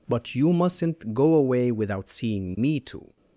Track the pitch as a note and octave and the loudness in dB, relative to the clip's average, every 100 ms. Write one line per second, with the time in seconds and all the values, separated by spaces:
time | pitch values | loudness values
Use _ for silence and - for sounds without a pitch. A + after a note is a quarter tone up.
0 | - A#2+ - B2 D3+ E3+ F3 - E3 D#3+ | -2 -4 -4 0 2 4 2 0 -4 -4
1 | A2+ A2 D3+ D#3+ C3 B2 B2 A2 G#2 G2 | -6 2 4 4 4 2 2 0 -2 -4
2 | - - A#2 G#2 F#2 F#2 C3 D3 - C2 | -8 -6 -4 -4 -4 -2 0 -2 -6 -18
3 | B1 _ _ | -18 _ _